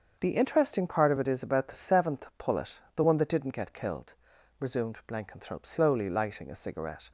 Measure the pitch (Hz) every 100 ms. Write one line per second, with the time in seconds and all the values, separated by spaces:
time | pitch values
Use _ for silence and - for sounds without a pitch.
0 | _ _ 185 - 262 320 277 - 180 -
1 | 151 139 131 131 - 135 - - - 185
2 | 165 139 - _ - 95 - - _ -
3 | 160 156 151 160 135 123 98 - 104 73
4 | - - _ _ _ _ 131 127 113 110
5 | - 113 101 101 - 90 - - 156 127
6 | 101 95 107 - 85 73 101 90 80 78
7 | -